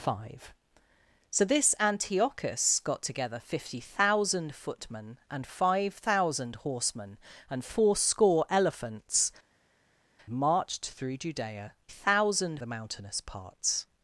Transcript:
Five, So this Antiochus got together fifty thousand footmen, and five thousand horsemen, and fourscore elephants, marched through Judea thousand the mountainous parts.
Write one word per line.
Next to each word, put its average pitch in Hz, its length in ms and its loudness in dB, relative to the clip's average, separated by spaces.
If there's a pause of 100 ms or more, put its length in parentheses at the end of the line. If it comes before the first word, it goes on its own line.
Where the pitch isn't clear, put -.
Five, 117 540 -6 (720)
So - 160 2
this 277 340 4
Antiochus 208 1000 0
got - 240 -4
together 120 420 -6
fifty - 340 -6
thousand 196 760 0
footmen, 113 640 -12 (120)
and 139 160 -6
five 190 480 2
thousand 160 640 0
horsemen, 113 640 -6 (320)
and 127 120 -4
fourscore 202 880 4
elephants, 147 840 0 (960)
marched 143 600 0
through 131 300 -8
Judea 110 560 -8 (120)
thousand 196 760 2
the 123 100 -8
mountainous 110 520 -8
parts. - 680 -6 (160)